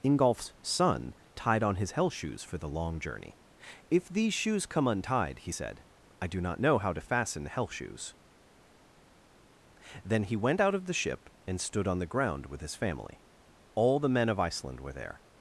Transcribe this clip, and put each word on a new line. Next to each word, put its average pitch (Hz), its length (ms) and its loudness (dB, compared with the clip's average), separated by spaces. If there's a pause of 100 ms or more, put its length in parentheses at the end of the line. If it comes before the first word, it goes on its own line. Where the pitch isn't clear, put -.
Ingolf's 135 580 4
son 123 520 2 (220)
tied 110 280 4
on 101 120 4
his 92 160 -2
hell 170 180 2
shoes 65 340 -6
for - 140 -10
the 78 120 -6
long 82 300 -2
journey. 55 380 -10 (540)
"If 180 180 2
these 208 240 0
shoes 214 320 0
come 143 220 2
untied," 98 520 0
he - 120 -8
said, 55 360 -8 (360)
"I 92 60 -4
do 90 140 -2
not 87 200 -2
know 135 180 4
how 98 140 0
to 80 80 -4
fasten 110 460 -2
hell 123 200 -4
shoes." - 480 -12 (1900)
Then 107 200 2
he 107 120 0
went 123 240 2
out 196 160 4
of 185 100 -4
the 180 80 -4
ship - 360 -4 (160)
and 92 140 -2
stood 101 280 0
on 90 120 2
the 85 120 -4
ground 85 340 0
with 69 160 -10
his 78 140 -10
family. 65 480 -6 (520)
All 127 240 4
the 135 160 2
men 117 140 4
of 98 100 0
Iceland 67 400 -2
were 67 140 -10
there. 50 300 -12 (160)